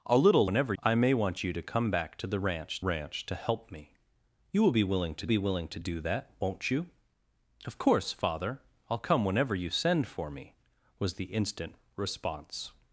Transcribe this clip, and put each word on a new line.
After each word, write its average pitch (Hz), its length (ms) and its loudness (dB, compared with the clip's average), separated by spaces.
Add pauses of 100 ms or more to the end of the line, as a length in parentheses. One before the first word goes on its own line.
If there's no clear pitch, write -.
A 120 100 6
little 147 300 6
whenever 110 380 2
I 113 120 4
may 123 180 6
want 101 320 0
you 90 80 0
to 85 80 -4
come 117 300 -2
back 85 280 -2
to - 80 -6
the 98 140 -2
ranch 85 420 -4
ranch 80 440 -4
to 87 100 -6
help - 360 -4
me. 78 220 -16 (580)
You 202 100 2
will 196 100 6
be 110 120 4
willing 90 320 0
to - 100 -8
be 113 120 2
willing 95 320 -2
to - 100 -10
do 85 220 -6
that, 87 380 -4
won't 95 320 -4
you?" 156 180 -2 (800)
"Of - 120 -14
course, 160 360 2
father, 92 480 -4 (260)
I'll 117 100 -2
come 123 280 2
whenever 113 280 2
you 87 140 -2
send 165 380 0
for - 240 -8
me!" 71 260 -14 (420)
was 98 180 -2
the 95 100 -6
instant 95 500 -4 (200)
response. - 760 -6 (200)